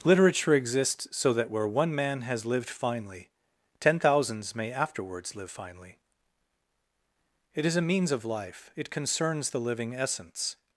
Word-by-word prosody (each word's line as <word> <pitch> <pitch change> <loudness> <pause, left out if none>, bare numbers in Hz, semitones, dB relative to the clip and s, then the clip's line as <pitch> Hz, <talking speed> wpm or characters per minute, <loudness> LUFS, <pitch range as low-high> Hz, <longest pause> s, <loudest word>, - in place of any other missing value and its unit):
Literature 185 -3 +7
exists 135 0 +1
so - - +2
that 115 -1 -1
where 110 -1 -1
one 150 +10 +1
man 140 -2 -1
has 120 -2 -4
lived 120 +1 -2
finely 105 -8 -6 0.5
ten 155 +2 +5
thousands 115 - +2
may 110 0 -4
afterwards 105 - -5
live 95 -3 -11
finely. 90 0 -14 1.6
It 155 - -2
is 165 0 +2
a 175 - +3
means 180 0 +1
of 125 -5 -2
life; 110 -5 -8
it 150 - -6
concerns 155 0 0
the - - -3
living 120 0 -4
essence. 130 -10 -3
125 Hz, 150 wpm, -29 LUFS, 110-150 Hz, 1.6 s, Literature